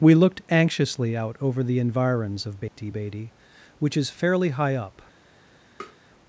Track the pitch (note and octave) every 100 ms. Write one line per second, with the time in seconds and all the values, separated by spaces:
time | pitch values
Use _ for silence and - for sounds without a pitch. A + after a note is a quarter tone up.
0 | D#3 D#3+ F3+ - - E3 E3 - C#3 -
1 | A#2 A2+ A2+ A#2 C#3 B2+ B2 B2 A#2+ A#2+
2 | B2+ B2 G#2+ G2+ A2+ G2+ A2 - G#2 G#2+
3 | G#2 G2+ A2+ _ - - - _ D3 D#3
4 | C3+ - E3+ F#3 F3+ C3 C#3+ C3 G2 -
5 | - _ _ _ _ _ _ _ - _
6 | _ _